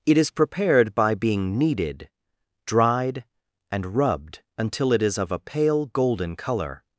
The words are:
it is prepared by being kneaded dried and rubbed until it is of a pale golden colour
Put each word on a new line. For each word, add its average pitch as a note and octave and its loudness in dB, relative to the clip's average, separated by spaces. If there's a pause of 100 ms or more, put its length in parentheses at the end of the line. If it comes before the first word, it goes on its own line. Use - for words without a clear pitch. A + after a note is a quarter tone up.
it D3+ 4
is D#3 2
prepared D3 2
by A2 2
being G2+ 0
kneaded F2+ -2 (560)
dried B2 0 (460)
and F#2+ -6
rubbed F#2 -2 (160)
until B2 0
it A2 2
is G#2 0
of F#2+ -4
a F2 -4
pale D3+ 0
golden A2+ -2
colour E2+ -6 (140)